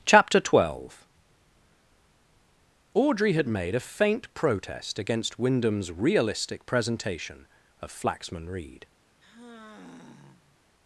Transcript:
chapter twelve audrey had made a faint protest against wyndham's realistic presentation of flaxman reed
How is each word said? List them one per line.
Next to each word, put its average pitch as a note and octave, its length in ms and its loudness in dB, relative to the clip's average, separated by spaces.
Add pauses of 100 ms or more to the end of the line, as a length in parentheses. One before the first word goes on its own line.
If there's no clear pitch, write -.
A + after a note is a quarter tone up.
chapter G3+ 380 6
twelve D2 640 0 (1900)
audrey A3 400 4
had D#3 140 2
made F#2+ 280 -2
a B2+ 40 2
faint - 540 -2
protest - 640 -4
against A2+ 400 -4
wyndham's A2+ 540 0
realistic A2 760 -2
presentation G#2+ 800 -4 (360)
of - 100 -14
flaxman E2+ 560 -6
reed D#2+ 380 -10 (2000)